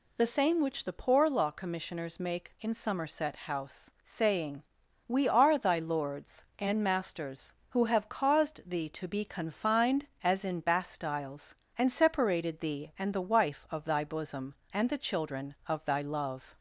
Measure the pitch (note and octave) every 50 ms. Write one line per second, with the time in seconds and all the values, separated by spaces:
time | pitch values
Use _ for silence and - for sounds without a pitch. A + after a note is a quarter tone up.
0 | _ _ _ - A#3 A#3 - D4+ C4+ D#4 E4+ E4+ D4 C4+ - - - F#3 - -
1 | - - B3+ C4+ D#4 D#4 C#4 A3+ D#3 D3+ - - - F3 E3+ E3 - - F3 E3+
2 | E3+ E3+ - - F3+ F3+ F3 F3 _ - _ _ - A3 A3+ - - A3+ G3 F3+
3 | D#3+ D3+ - - E3 D3 - - - - D3 C#3 C#3 C#3 - - - - _ _
4 | _ - - - A3+ G#3+ G3+ F3+ D#3 D3 C#3+ C#3 - _ _ _ _ _ _ _
5 | _ - A#3 C4+ C#4+ A#3+ - A3+ C4+ D4+ D#4 C#4 - G3 F3 E3 D#3+ D#3+ E3 D#3+
6 | D3 C#3+ C#3+ D3 D3 - - - - _ _ - G3+ G3 G#3 G#3+ G#3 G3 F#3 F#3
7 | F3+ - - - D3+ C3+ C3+ - - - - _ _ _ - B3 A#3 A3 A#3 G#3+
8 | G3 - - - C4+ C4+ D4 D#4 D#4 D4 - - - F3+ F3+ E3+ D#3+ D3+ - -
9 | F#3+ F3 G3+ G#3 G#3+ - - - D#3+ D#3+ D3+ - - G#3+ A3 A3+ A#3 B3 C4+ C#4+
10 | C#4+ _ _ _ - F3 F#3+ F#3+ - F#3+ F3+ E3+ - - E3+ F3+ F#3 - - -
11 | - D3+ D3 D3 C#3+ C3+ C#3 D3 - - - _ _ _ _ - B3 C4 - -
12 | E4 D#4+ - - B3 G#3 F3+ E3+ E3 E3 D#3+ - E3 D#3 D3 C#3 D3+ D3+ _ -
13 | F#3+ G3+ F#3+ G3 F3+ F#3 A3 A3+ G3 D3 C#3+ - - - D#3+ D#3 D3+ D#3+ D#3 D3+
14 | D3+ D3 D#3 D#3 D#3 - - C3+ C3 C#3 - _ _ _ - G3+ A3 B3 D4 C#4
15 | - - - E3 D#3 - C3+ C3+ C#3 C#3+ D3 _ - - D#3+ D3+ - - C#3 C#3+
16 | C#3+ C#3+ D3+ D3 D3 C3+ C3 C3 - - - _